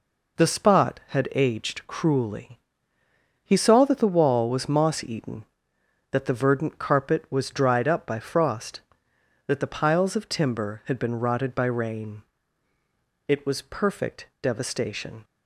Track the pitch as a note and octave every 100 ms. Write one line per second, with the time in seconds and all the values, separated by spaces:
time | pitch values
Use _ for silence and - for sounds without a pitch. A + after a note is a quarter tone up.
0 | _ _ _ - E3 - G#3 F#3 B2 -
1 | _ C#3 C3+ - C3+ A2 - - - -
2 | E3 C#3 A2+ A2 A#2+ A#2+ _ _ _ _
3 | _ _ _ _ _ F#3+ - A3+ C#4 C4+
4 | G#3+ F3 D3 A#2+ A#2 C3 - D3 D#3 -
5 | - A2 - A#2 - _ _ _ _ _
6 | _ C3+ - A#2 C3+ C#3 D#3 - - C#3+
7 | - D#3+ - C3+ B2+ - C3 A#2+ A#2+ E3+
8 | - A2+ - E3 D#3 A2+ - - _ _
9 | _ _ _ _ - C#3+ C3+ - D#3 E3
10 | F#3+ G#3+ - - C#3+ A2+ G#2 G#2+ - C3
11 | A#2 A#2 A#2+ A#2+ C3 B2+ B2 A#2+ A2+ A2
12 | A2 G#2 _ _ _ _ _ _ _ _
13 | _ _ - C#3+ - C#3 - - G3+ -
14 | A#2 - - _ C3+ A2 A#2+ - G#2+ G#2
15 | - A2 A2 _